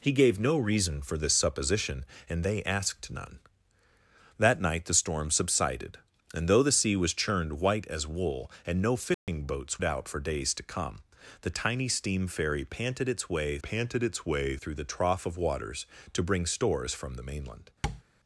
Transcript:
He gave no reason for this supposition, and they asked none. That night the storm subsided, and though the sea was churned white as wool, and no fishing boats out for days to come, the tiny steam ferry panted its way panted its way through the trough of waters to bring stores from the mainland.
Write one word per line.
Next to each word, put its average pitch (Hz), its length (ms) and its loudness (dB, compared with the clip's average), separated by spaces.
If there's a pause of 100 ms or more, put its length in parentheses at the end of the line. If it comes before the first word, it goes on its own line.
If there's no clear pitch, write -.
He 143 100 2
gave 127 280 8
no 139 180 2
reason 101 460 2
for 82 120 -2
this 76 200 2
supposition, 71 680 0 (220)
and 85 160 -2
they 98 200 0
asked - 480 -2
none. - 280 -12 (1000)
That 110 200 6
night 85 260 0
the 90 100 0
storm 78 340 2
subsided, 73 720 0 (340)
and 82 160 0
though 110 140 8
the 143 80 4
sea 110 240 4
was 90 180 2
churned 80 460 -2
white 98 260 2
as 76 220 -6
wool, 78 420 -4 (160)
and 90 160 0
no 117 140 2
fishing 85 480 -4
boats 69 380 -6
out 73 280 -2
for 76 100 -6
days 71 360 -4
to - 60 -10
come, - 380 -8 (400)
the - 100 -4
tiny 123 380 -2
steam 95 400 0
ferry 73 380 -2
panted 123 420 -4
its - 220 -4
way 76 280 0
panted 117 440 -4
its - 240 -2
way 69 300 0
through 76 200 -6
the 71 100 -6
trough 90 400 0
of 85 140 -4
waters 65 480 -2 (260)
to - 100 0
bring 87 240 2
stores 73 480 0
from 67 200 -8
the 62 80 -10
mainland. 65 480 -10 (560)